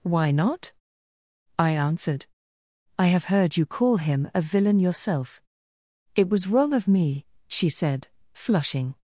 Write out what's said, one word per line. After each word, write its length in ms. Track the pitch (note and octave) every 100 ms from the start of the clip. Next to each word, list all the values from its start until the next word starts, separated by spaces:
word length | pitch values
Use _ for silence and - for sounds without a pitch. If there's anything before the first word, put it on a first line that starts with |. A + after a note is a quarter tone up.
"Why 280 | F3+ E3+ D3+
not?" 420 | C#3+ F#3+ E4+ - _ _ _ _ _ _ _ _ -
I 140 | E3
answered. 560 | D#3 C#3+ E3 - C#3 - _ _ _ _ _ _ -
"I 100 | F3+
have 180 | F3+
heard 320 | - G3 F3 E3+
you 80 |
call 320 | D#3 - B3 A3
him 320 | D3+ C#3 C#3+
a 80 | F#3+
villain 380 | D#3 G3+ G3+ G#3
yourself." 640 | F3+ F3 - D3+ B2+ - _ _ _ _ _ _ _
"It 140 | - F#3
was 180 | G#3 F#3
wrong 260 | A#3+ D4
of 140 | C4+ G3
me," 380 | G3 D#3 C#3 - - _
she 220 | - E3+
said, 380 | - D#3 C3+ - _ -
flushing. 640 | - - G3 C#3+ C3+ C3 - _